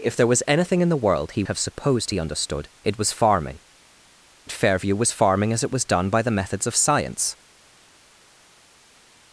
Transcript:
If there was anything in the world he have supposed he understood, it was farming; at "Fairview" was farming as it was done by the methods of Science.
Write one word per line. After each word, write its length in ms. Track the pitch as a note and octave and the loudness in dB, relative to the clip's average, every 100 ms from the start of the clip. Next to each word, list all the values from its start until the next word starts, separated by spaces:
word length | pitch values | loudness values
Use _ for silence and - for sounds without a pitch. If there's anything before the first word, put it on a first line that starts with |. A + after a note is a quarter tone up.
If 120 | A#2 | -2
there 120 | - A#2+ | 2 2
was 140 | B2 - | 2 2
anything 340 | D3+ F3+ F3+ | 0 2 2
in 80 | F3 | 2
the 80 | D#3 | 2
world 360 | G#2 D#2+ D#2 | 2 0 -2
he 100 | - | -4
have 120 | F#2+ G2+ | -4 -4
supposed 540 | - - C#3+ B2 - | -6 -4 0 0 0
he 100 | F#2+ | -4
understood, 500 | D#2+ D2 - D2 C#2+ _ | -4 -6 -6 -6 -8 _
it 160 | A2 G#2 | -6 -2
was 140 | G#2 | -4
farming; 480 | - A2+ G2 C2+ - _ _ _ _ _ _ _ _ | 2 4 4 0 -10 _ _ _ _ _ _ _ _
at 80 | - | -16
"Fairview" 420 | - G#2+ F#2 G2 | 0 2 2 0
was 200 | G2+ A#2 | 0 0
farming 400 | - G#2 F#2+ G#2 | 2 4 4 2
as 100 | A2+ | 0
it 80 | - | -2
was 140 | B2+ - | -4 0
done 240 | F2+ F#2+ | 0 2
by 120 | A2+ | 0
the 80 | A2+ | 2
methods 360 | G#2 F2+ G2 A#2+ | -2 -2 -4 -2
of 80 | - | 0
Science. 640 | - C#3+ C2+ - - - _ _ _ _ _ _ _ _ _ _ _ _ _ _ _ _ _ _ _ | 0 0 -2 -4 -6 -6 _ _ _ _ _ _ _ _ _ _ _ _ _ _ _ _ _ _ _